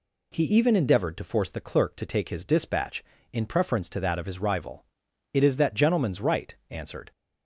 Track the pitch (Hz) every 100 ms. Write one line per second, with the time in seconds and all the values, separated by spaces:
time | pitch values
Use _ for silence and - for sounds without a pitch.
0 | _ _ _ - 156 214 240 208 131 127
1 | 87 82 - 110 95 - - 156 95 -
2 | - 110 - 85 85 160 - 87 64 -
3 | _ _ _ 120 110 170 190 113 87 98
4 | 87 85 90 90 104 92 64 62 _ _
5 | _ _ _ 139 143 131 147 104 147 175
6 | 117 92 127 131 - - _ 82 76 -
7 | - _ _ _